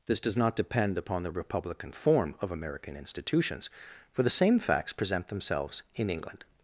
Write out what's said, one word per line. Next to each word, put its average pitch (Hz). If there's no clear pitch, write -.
This 113
does 107
not 113
depend 104
upon 90
the 87
republican 85
form 127
of 92
American 78
institutions, -
for -
the 123
same 220
facts -
present 92
themselves 76
in 107
England. -